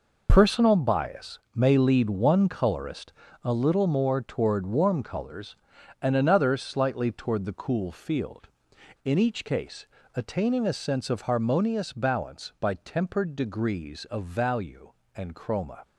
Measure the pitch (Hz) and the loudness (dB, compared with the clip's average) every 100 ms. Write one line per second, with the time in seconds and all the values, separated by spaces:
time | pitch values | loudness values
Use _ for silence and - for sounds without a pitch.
0 | _ _ - 190 208 - 233 202 120 90 | _ _ 6 8 8 6 4 4 2 0
1 | 69 - - - _ 117 131 139 131 131 | -2 -10 -18 -20 _ 2 4 6 6 4
2 | 107 95 123 185 190 - 120 78 69 - | 2 2 2 4 2 2 0 0 -8 -12
3 | - _ - - 127 120 139 185 190 139 | -18 _ -20 -8 -4 0 2 2 0 0
4 | 135 131 117 - 110 104 92 120 190 170 | 0 -2 -4 -2 0 0 -2 0 0 0
5 | - 80 65 82 - - _ - - - | -4 -10 -10 -14 -16 -20 _ -20 -20 -4
6 | 139 135 143 190 131 135 - 135 135 120 | 0 2 4 4 4 0 -4 -2 -2 0
7 | 120 - - 107 95 95 - 120 90 - | -4 -2 -4 -2 -4 -6 -2 -2 -2 -8
8 | - 151 78 - - _ _ _ - - | -6 -4 -4 -10 -20 _ _ _ -20 -10
9 | 135 147 226 - - 120 69 - - _ | -2 2 2 -2 -4 -4 -4 -16 -20 _
10 | _ - - - 226 254 214 139 - 131 | _ -8 -6 -4 -2 0 -2 -4 -2 -4
11 | - 120 - 120 113 147 220 226 180 117 | -2 -4 -2 0 2 2 0 -2 -6 -4
12 | 127 123 69 - - _ - 95 - 160 | -2 -2 -6 -14 -20 _ -4 -4 -6 -4
13 | 185 202 185 139 117 98 113 95 76 73 | -2 -2 -4 -4 -4 -2 -2 -4 -8 -14
14 | - 107 90 90 123 123 85 65 67 _ | -10 -8 -6 -2 -2 -2 -6 -12 -20 _
15 | _ - 90 82 - 107 78 62 - | _ -12 -10 -10 -4 -4 -4 -14 -20